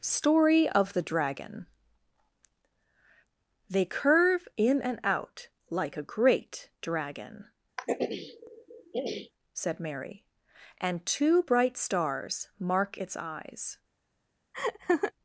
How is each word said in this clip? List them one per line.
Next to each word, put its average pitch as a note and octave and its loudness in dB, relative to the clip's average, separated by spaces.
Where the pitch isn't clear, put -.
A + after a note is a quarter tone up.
STORY D#4+ 4
OF - 2
THE F3+ 0
DRAGON. D#3+ -4
"They F#3+ 2
curve F4 4
in B3 4
and B3 -4
out - -2
like E3 -2
a D#3 -4
great - 0
dragon," C#3+ -6
said - -6
Mary; D3+ -8
"and F3 -4
two E4+ 2
bright B3 2
stars D3+ -4
mark F#3 0
its - -8
eyes." - -12